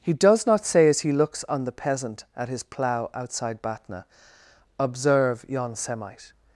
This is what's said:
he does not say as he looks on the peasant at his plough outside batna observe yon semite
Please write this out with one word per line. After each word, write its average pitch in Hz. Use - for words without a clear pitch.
he 170
does 202
not 214
say 160
as 147
he 151
looks 147
on 135
the 123
peasant 131
at 123
his 127
plough 120
outside 120
batna 110
observe 131
yon 123
semite 107